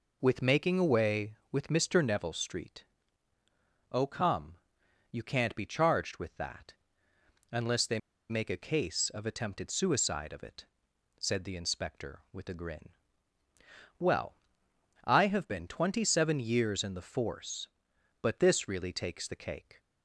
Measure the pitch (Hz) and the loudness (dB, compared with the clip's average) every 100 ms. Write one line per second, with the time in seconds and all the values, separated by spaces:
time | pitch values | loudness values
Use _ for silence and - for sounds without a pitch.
0 | _ _ 127 - 127 147 180 180 175 117 | _ _ 2 4 2 4 4 2 4 4
1 | 107 107 104 107 _ 139 - 156 - 185 | 4 2 -4 -10 _ -4 0 0 4 4
2 | 135 104 82 - - 87 - - _ _ | 4 0 -2 -6 -6 -6 -10 -18 _ _
3 | _ _ _ _ _ _ _ _ _ 123 | _ _ _ _ _ _ _ _ _ -2
4 | 135 - 175 98 76 87 _ _ _ _ | -2 0 2 0 -4 -18 _ _ _ _
5 | _ 117 - 135 117 - 98 - 165 120 | _ -8 -2 0 0 -2 -6 2 4 4
6 | - - 85 - 71 - - - _ _ | -2 -8 -10 -6 -8 -8 -20 -20 _ _
7 | _ _ _ _ _ 117 117 120 - 110 | _ _ _ _ _ -4 0 0 0 -2
8 | _ _ - 113 107 92 - 156 87 - | _ _ -4 -4 -2 -6 -2 -2 -2 -2
9 | - 107 107 - 110 - 92 - 190 139 | -2 -2 -6 -4 -6 -6 -6 -2 2 2
10 | - 78 76 - 55 - - _ _ _ | 0 -2 -6 -12 -14 -16 -20 _ _ _
11 | _ _ - 98 92 90 85 - 87 _ | _ _ -2 -2 -2 -6 -4 -4 -6 _
12 | 69 - _ 95 95 85 85 78 - _ | -12 -12 _ -12 -10 -8 -8 -8 -14 _
13 | _ _ _ _ _ _ - - - _ | _ _ _ _ _ _ -20 -20 -20 _
14 | 175 143 - _ _ _ _ _ _ _ | 2 2 0 _ _ _ _ _ _ _
15 | - 135 202 202 - 95 85 - 175 226 | 4 6 6 2 -2 -8 -6 -2 0 2
16 | 214 170 160 151 113 120 110 98 101 92 | 2 2 2 0 2 2 2 0 -4 -6
17 | - - 110 - - - - _ _ _ | -6 -2 -2 -4 -10 -12 -12 _ _ _
18 | _ _ 117 - 180 - - 95 90 - | _ _ -4 4 4 4 -2 -4 -4 -4
19 | 92 - - - - 76 _ - _ _ | -6 -6 -10 -8 -8 -10 _ -20 _ _